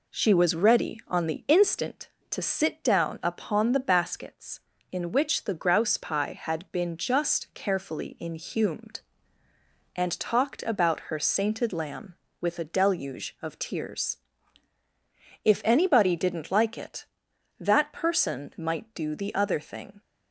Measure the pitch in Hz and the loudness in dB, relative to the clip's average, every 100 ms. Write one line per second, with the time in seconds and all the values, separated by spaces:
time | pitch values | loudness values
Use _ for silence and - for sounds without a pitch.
0 | _ - 226 180 175 170 202 233 - - | _ 0 4 6 4 4 4 4 2 -8
1 | _ 175 165 - - 349 403 - - - | _ -2 -2 -4 4 4 4 2 -6 -8
2 | - _ _ - - - 311 311 - 190 | -20 _ _ -6 -6 0 0 0 2 2
3 | 160 135 175 170 - 208 226 269 262 180 | 2 -2 -4 -6 -2 2 2 2 2 2
4 | 170 - - _ - - _ _ _ 180 | 2 -8 -12 _ -16 -16 _ _ _ -6
5 | 175 226 311 - - 165 180 185 226 - | 0 0 0 -2 -4 -2 2 2 2 -4
6 | - 151 139 - - 160 175 175 175 170 | -4 -4 -4 -6 -4 -6 -4 -4 -4 -4
7 | - 262 294 - - - - 190 - 151 | 0 0 0 -4 -6 -8 -2 -2 -2 -6
8 | 139 - 170 160 - 220 208 151 - - | -6 -8 -8 -8 -4 0 0 0 -10 -16
9 | _ _ _ _ _ _ _ _ _ - | _ _ _ _ _ _ _ _ _ -2
10 | 180 - - 233 277 - - 196 170 - | -2 -2 -2 0 0 -4 -6 0 2 0
11 | - 202 - - 208 214 226 165 151 139 | -4 -4 -2 0 0 0 -2 -2 -6 -8
12 | - - _ _ 175 170 156 190 202 180 | -12 -18 _ _ -4 -4 -4 2 2 2
13 | 139 135 - _ 160 - - 175 - - | -4 -8 -10 _ -10 -8 -6 -6 -6 -6
14 | - - _ _ _ _ _ _ _ _ | -8 -8 _ _ _ _ _ _ _ _
15 | _ _ - - 214 202 - 240 359 254 | _ _ -20 -2 2 4 4 4 6 6
16 | 190 170 185 175 147 196 226 220 - - | 4 2 0 -2 0 2 2 -4 -12 -14
17 | - _ _ _ _ _ 170 226 294 - | -16 _ _ _ _ _ 2 2 2 -2
18 | 330 320 180 135 147 - 160 165 - - | -2 0 -2 -4 -8 -6 -4 -4 -6 -6
19 | 151 151 202 - 202 160 - 110 87 202 | -4 -4 -4 -2 0 -2 -4 -14 -14 -18
20 | _ _ _ | _ _ _